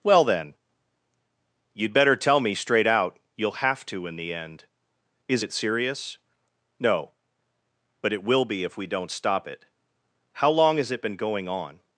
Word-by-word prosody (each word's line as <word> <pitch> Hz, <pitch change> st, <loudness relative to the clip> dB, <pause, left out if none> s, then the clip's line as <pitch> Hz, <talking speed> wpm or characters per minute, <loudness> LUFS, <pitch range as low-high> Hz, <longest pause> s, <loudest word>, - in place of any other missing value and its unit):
"Well, 195 Hz, -5 st, +8 dB
then" 80 Hz, -, -1 dB, 1.2 s
"You'd 110 Hz, -1 st, -3 dB
better 140 Hz, +1 st, +7 dB
tell 140 Hz, +2 st, +4 dB
me 105 Hz, -7 st, -1 dB
straight 115 Hz, 0 st, +3 dB
out. 110 Hz, 0 st, +2 dB, 0.2 s
You'll 110 Hz, -1 st, -3 dB
have 130 Hz, 0 st, +1 dB
to, 90 Hz, -3 st, -7 dB
in 85 Hz, -, -10 dB
the 85 Hz, +1 st, -6 dB
end. 80 Hz, -2 st, -11 dB, 0.6 s
Is 125 Hz, -4 st, +1 dB
it 105 Hz, -, -5 dB
serious?" 120 Hz, +5 st, -2 dB, 0.6 s
"No. -, -, +1 dB, 0.9 s
But 105 Hz, -, 0 dB
it 105 Hz, -, -4 dB
will 130 Hz, +2 st, +3 dB
be 100 Hz, -5 st, -4 dB
if -, -, -7 dB
we 100 Hz, -2 st, -7 dB
don't 90 Hz, -2 st, -5 dB
stop -, -, -1 dB
it. -, -, -14 dB, 0.7 s
How 145 Hz, +1 st, +3 dB
long 155 Hz, 0 st, +5 dB
has 140 Hz, -5 st, -1 dB
it 125 Hz, -2 st, -4 dB
been 100 Hz, -, -5 dB
going 100 Hz, -2 st, -4 dB
on?" 95 Hz, 0 st, -7 dB
110 Hz, 170 wpm, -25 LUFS, 95-135 Hz, 1.2 s, Well